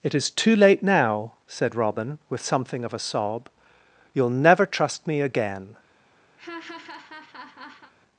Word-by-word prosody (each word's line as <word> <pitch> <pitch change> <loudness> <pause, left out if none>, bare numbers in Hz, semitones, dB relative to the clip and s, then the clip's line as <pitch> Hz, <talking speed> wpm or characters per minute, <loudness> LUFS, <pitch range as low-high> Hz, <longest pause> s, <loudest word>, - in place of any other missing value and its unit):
"It - - -3
is 140 -2 0
too 225 0 +3
late 200 -2 +6
now," 115 - +1
said 115 - -4
Robin 110 +5 -4
with - - -8
something 135 -2 -4
of 115 - -8
a 115 - -7
sob, 110 +2 -5 0.6
"you'll 130 -3 0
never 165 +10 +5
trust 155 -5 -3
me 150 -2 -1
again." 105 -6 -5
125 Hz, 125 wpm, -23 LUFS, 110-155 Hz, 0.6 s, late